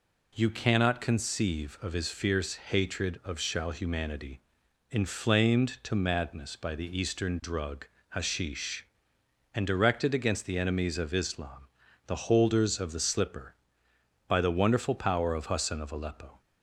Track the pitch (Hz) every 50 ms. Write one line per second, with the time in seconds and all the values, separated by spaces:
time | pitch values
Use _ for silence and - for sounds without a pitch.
0 | _ _ _ _ _ _ _ - 113 110 110 - - 120 117 113 117 120 120 -
1 | - - 117 110 - - - - 113 95 80 76 73 71 - - - 92 82 87
2 | 82 - - - - 101 98 95 92 - - - - - - 98 95 90 - -
3 | 98 92 87 - - - 87 - - - - 87 80 85 82 - 92 85 85 82
4 | 80 76 76 71 71 69 67 - _ _ _ _ _ _ _ _ _ _ - 110
5 | 98 - - - - 117 107 107 110 117 117 120 131 127 - - - - 117 101
6 | 92 90 87 87 85 80 - 80 71 - - - - 82 78 76 87 87 90 92
7 | 92 87 - - 98 92 90 85 - 82 85 80 73 71 71 71 - - _ _
8 | _ _ - 98 87 - - - 92 76 69 - - - - - - _ _ _
9 | _ _ _ _ _ _ _ _ _ _ - 110 101 92 95 92 104 117 120 -
10 | - 143 139 131 120 117 101 - - - 92 90 90 92 92 92 90 87 78 87
11 | 82 76 87 92 85 - - - 76 69 - - - _ _ _ _ - - _
12 | _ - 90 - - - 113 113 117 113 110 113 110 104 - - 95 82 82 80
13 | - - - - 95 - - - 67 - _ _ _ _ _ _ _ _ _ _
14 | _ _ _ _ _ _ 92 92 90 90 85 87 98 110 120 120 - - 127 -
15 | - 101 92 87 85 85 82 80 78 - 95 80 - - 85 76 78 76 80 76
16 | 76 76 78 - 76 71 - _ _ _ _ _